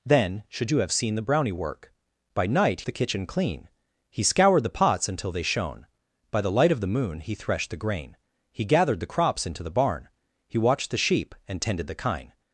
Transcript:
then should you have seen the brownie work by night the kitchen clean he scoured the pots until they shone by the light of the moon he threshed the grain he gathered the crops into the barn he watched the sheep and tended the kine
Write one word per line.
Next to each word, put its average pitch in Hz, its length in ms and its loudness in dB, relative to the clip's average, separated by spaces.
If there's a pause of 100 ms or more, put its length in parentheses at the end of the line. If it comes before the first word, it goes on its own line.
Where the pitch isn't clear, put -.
then 107 440 4
should 117 220 -4
you 151 60 4
have 107 140 0
seen 107 240 0
the 110 60 -2
brownie 135 300 0
work 85 420 -8 (400)
by 92 140 2
night 131 380 2
the 123 80 -4
kitchen 101 340 -2
clean 104 420 -4 (420)
he 113 120 -4
scoured 185 400 6
the 107 80 -2
pots 120 380 2
until 92 240 -6
they 85 100 -2
shone 69 440 -4 (440)
by 107 100 0
the 95 100 0
light 143 220 4
of 120 80 -2
the 98 60 -2
moon 95 340 -2
he 107 140 -6
threshed - 360 -4
the - 60 -8
grain 87 400 -6 (360)
he 110 120 -4
gathered 143 360 2
the - 60 -4
crops - 400 0
into 85 160 -8
the 82 80 -6
barn 98 380 -2 (400)
he 113 100 -2
watched 117 320 2
the 123 60 -4
sheep - 380 0 (140)
and 92 140 -6
tended 85 240 -2
the 82 80 -8
kine 76 400 -6 (180)